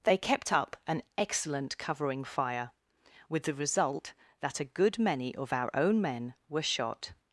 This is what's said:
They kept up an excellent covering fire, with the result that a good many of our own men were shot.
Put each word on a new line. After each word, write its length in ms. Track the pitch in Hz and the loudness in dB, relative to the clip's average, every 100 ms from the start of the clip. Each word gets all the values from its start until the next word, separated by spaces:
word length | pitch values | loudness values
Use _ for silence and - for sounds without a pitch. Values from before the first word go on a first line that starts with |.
They 140 | - 196 | 6 4
kept 340 | - 254 - | 4 0 2
up 260 | 160 - - - | 0 0 -8 -4
an 160 | 160 - | -4 -4
excellent 640 | - 208 - 156 139 135 - | -4 -2 -2 -2 -4 -4 -6
covering 460 | - 147 143 135 | -4 -2 -2 -2
fire, 480 | 131 - 127 123 120 _ _ _ - - - | -4 -2 0 -2 -6 _ _ _ -20 -20 -4
with 160 | 160 | -2
the 100 | 160 | -2
result 600 | 143 147 - 151 143 - - - _ | -2 0 2 2 0 -8 -18 -20 _
that 220 | 139 - | -6 -4
a 40 | |
good 320 | 143 - 202 208 | -6 2 2 4
many 380 | 214 135 127 | 0 2 -4
of 160 | - 135 | -6 -2
our 180 | 131 120 | -2 0
own 260 | - 170 220 | 2 4 4
men 340 | 175 120 120 - _ | 2 -2 -8 -12 _
were 140 | 151 | -4
shot. 500 | 151 - 117 110 - - _ | -2 -2 -2 -4 -12 -18 _